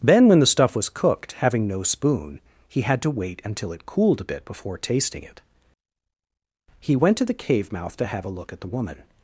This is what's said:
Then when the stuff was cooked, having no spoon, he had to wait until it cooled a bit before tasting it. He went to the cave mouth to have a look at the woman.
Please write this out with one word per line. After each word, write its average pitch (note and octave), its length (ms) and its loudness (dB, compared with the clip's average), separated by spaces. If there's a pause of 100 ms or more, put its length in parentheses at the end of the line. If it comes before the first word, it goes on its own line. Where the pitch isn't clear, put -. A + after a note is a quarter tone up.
Then G#3+ 240 8
when F#3 120 8
the C3 80 6
stuff - 280 2
was G#2+ 140 -2
cooked, - 460 -2
having A#2+ 340 0
no F#2+ 160 -4
spoon, D#2+ 560 -2 (300)
he C3+ 120 -2
had C3 200 0
to D#3 80 -2
wait F#2 340 -6
until G2 300 -8
it - 120 -14
cooled G3 360 2
a F#2 80 -10
bit C#2+ 160 -8
before G2 320 -10
tasting - 460 -4
it. - 180 -20 (1400)
He C#3+ 160 0
went F3 220 2
to B3 80 0
the A#3+ 80 -4
cave G#2 400 -2
mouth F2 240 -8
to A#2+ 80 -4
have G#2 180 -8
a G2 120 -8
look F2+ 180 -14
at - 80 -16
the F#2 120 -10
woman. G#2+ 300 -8 (200)